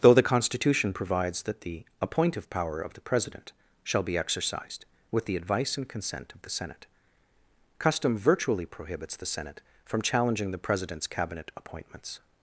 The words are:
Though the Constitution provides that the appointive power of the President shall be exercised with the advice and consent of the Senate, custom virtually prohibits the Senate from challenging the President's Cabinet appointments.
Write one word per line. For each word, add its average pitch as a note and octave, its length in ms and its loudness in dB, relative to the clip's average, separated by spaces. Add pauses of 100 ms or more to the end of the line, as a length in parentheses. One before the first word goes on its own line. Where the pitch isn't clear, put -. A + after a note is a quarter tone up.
Though B2 140 12
the B2 80 10
Constitution B2 680 2
provides F2+ 500 -2
that - 180 -6
the E2+ 220 -8 (180)
appointive D#3+ 480 0
power E2 320 -2
of - 120 -8
the - 80 -16
President - 520 -2 (300)
shall - 180 2
be F2 160 0
exercised - 680 -4 (260)
with A2 140 0
the G2 100 -2
advice G2+ 420 -2
and C3+ 120 -8
consent - 460 -8
of - 80 -20
the - 60 -16
Senate, - 380 -10 (920)
custom C#3 380 2
virtually G#2+ 480 2
prohibits E2 520 -10
the - 80 -12
Senate D2+ 360 -8 (220)
from - 180 -2
challenging A2+ 520 0
the F#2 40 -6
President's F2 520 -4
Cabinet E2 480 -4
appointments. - 640 -14 (220)